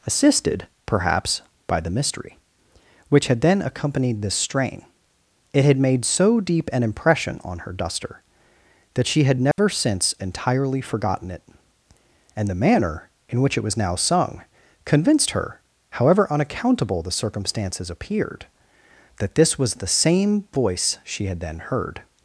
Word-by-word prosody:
Assisted, 290 -1 +3 0.2
perhaps, - - 0 0.2
by - - 0
the - - -7
mystery, - - -3 0.7
which 145 -1 +5
had 125 -4 +1
then 190 +5 +4
accompanied 130 - -3
this 100 -3 -2
strain, - - -1 0.7
it 140 -1 +5
had 140 -1 +6
made 130 -3 +2
so 215 +6 +4
deep 170 -6 -1
an 130 - +1
impression 125 +8 +1
on 90 -1 -10
her 90 - -12
duster, 90 - -7 0.7
that 125 - +1
she 155 -2 +3
had 130 -2 +2
never 150 +11 +3
since 95 - +1
entirely 130 +8 -2
forgotten 95 -7 -4
it; 90 - -13 0.9
and 105 -1 -3
the 95 - -4
manner, 90 - +1 0.2
in 120 +2 -1
which 135 -3 +2
it - - -3
was 110 -1 -2
now 100 -6 -1
sung, 90 - +1 0.4
convinced 285 - +4
her, - - -5 0.3
however 200 -7 +3
unaccountable 150 - -1
the 90 - -10
circumstances 100 -2 -4
appeared, 85 - -6 0.7
that 100 - -5
this 160 +1 +5
was 125 -8 0
the 95 - -10
same 195 - +3
voice 115 - 0
she 105 - -6
had 90 -3 -6
then 80 -2 -9
heard. - - -6
125 Hz, 150 wpm, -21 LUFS, 95-155 Hz, 0.9 s, had